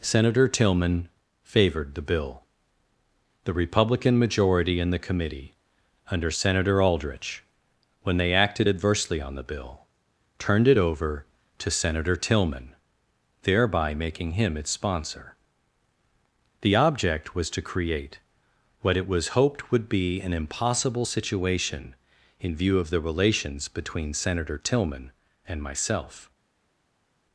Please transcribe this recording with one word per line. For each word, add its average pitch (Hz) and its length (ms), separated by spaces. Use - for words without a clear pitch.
Senator 117 440
Tillman 87 640
favored 80 500
the - 80
bill. 73 400
The 92 100
Republican 110 640
majority 92 640
in 87 100
the 90 80
committee 76 560
under 85 220
Senator 95 500
Aldrich, 80 640
when 90 160
they 87 160
acted 101 340
adversely 101 560
on 69 140
the 67 80
bill, 69 440
turned 110 300
it 131 100
over 78 480
to - 140
Senator 80 440
Tillman, 80 600
thereby 90 540
making 82 380
him 92 220
its 76 140
sponsor. - 640
The 98 140
object 113 580
was 85 160
to - 120
create 82 580
what 92 160
it 92 100
was 87 220
hoped 143 420
would 113 180
be 92 300
an 92 120
impossible 120 720
situation 92 920
in 90 120
view 92 260
of 85 100
the 85 100
relations 80 680
between 80 440
Senator 82 440
Tillman 73 560
and 80 160
myself. 73 680